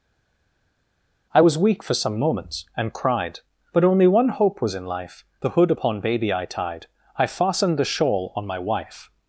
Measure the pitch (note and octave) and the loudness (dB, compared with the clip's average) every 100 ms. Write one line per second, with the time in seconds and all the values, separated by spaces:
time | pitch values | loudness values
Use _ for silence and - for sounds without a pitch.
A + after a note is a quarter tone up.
0 | _ _ _ _ _ _ _ _ _ _ | _ _ _ _ _ _ _ _ _ _
1 | _ _ _ D3+ E3+ D3 G#3 G3 - - | _ _ _ 4 4 4 0 0 -2 -2
2 | B2 G#2+ D3+ G#2+ - - - - A2+ - | -2 0 0 -2 -6 -14 -10 -6 -6 -2
3 | C3 A#2+ E2+ - _ _ _ E3+ F3+ F#3+ | 0 0 -4 -8 _ _ _ 2 4 6
4 | F3+ G3+ B3+ - G3+ - A2+ F#2 F2+ F2+ | 6 4 0 0 -2 0 -4 -4 -6 -8
5 | F2+ - _ _ C3+ - F3 E3 B2+ G#2 | -8 -16 _ _ -2 2 2 2 -2 -2
6 | A2+ A#2 G#2+ F#2 F2+ - F2 E2 - _ | -2 -2 -2 -2 -4 -6 -6 -8 -16 _
7 | _ - B2+ - F#3 F#3 F#3 D3+ C3 - | _ -4 -4 0 -2 0 -2 0 -2 0
8 | D3 G2 F#2 - G2+ F#2 F#2 G#2 E2 - | 0 0 -4 -8 -8 -8 -4 -4 -6 -18
9 | - _ | -20 _